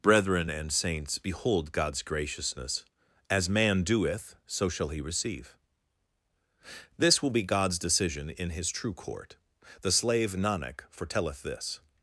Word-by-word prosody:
Brethren 95 Hz, -5 st, +5 dB
and 75 Hz, 0 st, -5 dB
saints, 80 Hz, -2 st, 0 dB
behold 75 Hz, -1 st, -2 dB
God's 75 Hz, -2 st, -1 dB
graciousness; 75 Hz, -1 st, -3 dB, 0.4 s
as 95 Hz, -2 st, +3 dB
man 100 Hz, -3 st, +4 dB
doeth 115 Hz, +3 st, 0 dB
so -, -, -1 dB
shall -, -, -3 dB
he 75 Hz, 0 st, -7 dB
receive. 80 Hz, +3 st, -4 dB, 1.4 s
This 170 Hz, +1 st, +7 dB
will 140 Hz, -2 st, 0 dB
be 115 Hz, -3 st, +2 dB
God's 95 Hz, -2 st, +1 dB
decision 85 Hz, -4 st, +1 dB
in 85 Hz, +1 st, -6 dB
His 85 Hz, +1 st, -2 dB
true -, -, -4 dB
court; -, -, -12 dB, 0.5 s
the 95 Hz, -, -1 dB
slave 115 Hz, 0 st, +4 dB
Nanak 95 Hz, -9 st, -2 dB
foretelleth -, -, -4 dB
this. -, -, -6 dB
90 Hz, 135 wpm, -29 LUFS, 80-105 Hz, 1.4 s, This